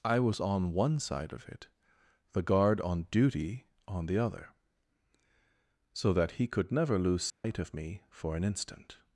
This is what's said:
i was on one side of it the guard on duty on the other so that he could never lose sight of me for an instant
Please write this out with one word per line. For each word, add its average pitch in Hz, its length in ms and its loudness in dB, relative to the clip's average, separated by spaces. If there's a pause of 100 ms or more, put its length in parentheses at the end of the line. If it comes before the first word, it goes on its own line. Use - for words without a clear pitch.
i 117 160 2
was 117 200 2
on 92 320 0
one 131 280 2
side 71 320 -6
of - 160 -14
it - 200 -18 (680)
the 98 80 0
guard 101 400 4
on 85 300 -2
duty 107 560 2 (200)
on 87 200 -6
the 90 100 0
other 110 320 -4 (1400)
so - 200 0
that 85 180 2
he 120 160 -2
could 92 240 -2
never 139 260 2
lose 90 260 2
sight - 360 -6
of 87 140 -8
me 80 360 -10
for 80 260 -6
an 85 80 -2
instant - 540 -6 (180)